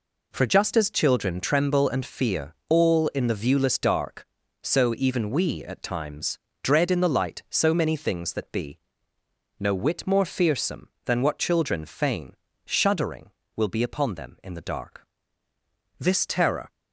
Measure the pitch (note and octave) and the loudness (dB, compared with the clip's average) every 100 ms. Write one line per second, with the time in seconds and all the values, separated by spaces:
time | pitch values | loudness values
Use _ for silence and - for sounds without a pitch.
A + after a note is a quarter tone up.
0 | _ _ _ - B2 F#3+ G#3+ A3+ G#3 - | _ _ _ -2 4 4 4 2 2 2
1 | D3 B2+ G2+ F2+ - C#3+ C#3+ C#3 C#3 C3 | 4 4 2 -2 0 0 2 2 2 0
2 | B2+ - B2 E2+ C#2+ _ _ E3 E3 E3 | -6 -2 0 0 -4 _ _ 4 4 4
3 | D#3+ C#3 A#2+ G#2+ A#2 C3+ C3 - A2+ F2 | 2 0 0 0 2 2 2 2 2 2
4 | D2 - - _ _ _ - C3+ B2 A#2 | -2 -10 -20 _ _ _ -2 2 2 2
5 | C3 B2 G#2 C3+ F#3 E2+ - F#2 - F2 | 0 0 0 0 0 -2 -8 -12 -6 -6
6 | D2+ D2 - - _ _ - D3+ E3+ F3+ | -6 -6 -8 -8 _ _ 0 2 2 2
7 | F3+ A#2 F2+ - _ - D#3+ E3 D#3+ D#3+ | 2 0 -2 -8 _ 0 2 2 0 0
8 | - F2 E2+ - - G#2 D2 - _ _ | -2 -4 -6 -8 -6 -6 -6 -12 _ _
9 | _ _ _ _ _ _ G2+ G2 A#2 E3+ | _ _ _ _ _ _ -2 0 -2 -2
10 | - G3 F#3 - E3+ C#3 - A#1+ - _ | 0 0 0 0 0 2 -4 -8 -14 _
11 | - A#2+ C3+ - - E3+ D3+ E2 D#2 - | -2 0 0 -2 0 0 0 -4 -6 -4
12 | C#3+ G2 C2+ _ _ _ - - G3+ F#3+ | -2 -2 -8 _ _ _ -6 0 0 0
13 | G2 B1 - _ _ - G#2 A2 A#2+ - | -4 -6 -16 _ _ -2 -2 0 -4 -2
14 | C3+ E2 B1 - F#2+ E2+ - D2 B1 - | -4 -4 -10 -12 -10 -10 -6 -6 -8 -18
15 | _ _ _ _ _ _ _ _ _ _ | _ _ _ _ _ _ _ _ _ _
16 | D3 F#3+ - - D3+ D#2 - _ _ | -2 -2 -2 0 0 0 -8 _ _